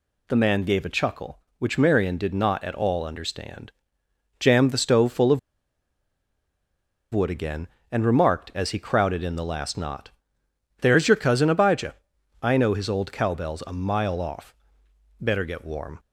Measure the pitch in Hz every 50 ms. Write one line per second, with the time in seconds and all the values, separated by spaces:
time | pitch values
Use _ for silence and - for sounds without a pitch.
0 | _ _ _ _ _ _ 131 117 113 107 101 101 92 92 101 95 92 87 - -
1 | - - - - - - - _ _ _ _ _ - 113 - - 139 170 160 117
2 | 98 92 90 87 101 95 90 98 107 104 95 - - 90 - - 107 98 90 87
3 | 80 78 78 82 82 - - - - - - - - - _ _ _ _ _ _
4 | _ _ _ _ _ _ _ _ - 131 123 123 135 131 131 127 - - 127 113
5 | 117 123 - - 123 123 143 135 _ _ _ _ _ _ _ _ _ _ _ _
6 | _ _ _ _ _ _ _ _ _ _ _ _ _ _ _ _ _ _ _ _
7 | _ _ 113 104 92 82 90 78 80 78 76 78 87 - _ _ _ _ - 117
8 | 110 117 113 143 180 131 90 - - - - 98 92 - - 98 - - - 113
9 | 98 95 92 85 82 87 85 85 85 82 82 76 71 - - - 82 76 67 64
10 | - - _ _ _ _ _ _ _ _ _ _ _ _ _ _ - 127 123 165
11 | 160 - 220 - - 139 120 123 151 156 160 170 202 202 175 123 - 78 - _
12 | _ _ _ _ _ _ _ _ - 120 127 131 123 110 98 104 98 107 101 95
13 | 98 - - - 117 98 87 80 85 80 80 80 - - 90 90 92 98 101 107
14 | 107 98 87 87 87 78 69 - - - _ _ _ _ _ _ _ _ _ _
15 | _ _ _ _ - 117 104 98 90 80 87 - - 80 78 73 - 67 78 -
16 | _ _